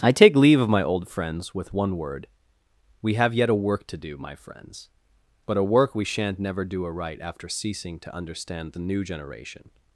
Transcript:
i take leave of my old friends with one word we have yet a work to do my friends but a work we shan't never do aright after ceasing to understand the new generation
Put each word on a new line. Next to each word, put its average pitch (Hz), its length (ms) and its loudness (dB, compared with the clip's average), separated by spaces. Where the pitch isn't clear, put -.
i 117 80 6
take 185 240 8
leave 139 240 8
of 120 80 4
my 104 140 4
old 87 260 -2
friends 82 460 -6
with 95 220 -10
one 98 200 -2
word 71 300 -8
we 110 100 0
have 120 220 0
yet 117 160 2
a 110 40 4
work 101 300 -2
to - 120 -12
do 76 200 -12
my 71 180 -14
friends - 540 -20
but 104 120 -2
a 98 60 2
work 117 300 4
we 107 120 -4
shan't 101 340 -4
never 98 260 -4
do 92 180 -6
aright 82 380 -8
after 85 260 -12
ceasing 90 520 -8
to - 160 -16
understand 82 580 -10
the 87 60 -12
new 98 240 -4
generation 71 680 -12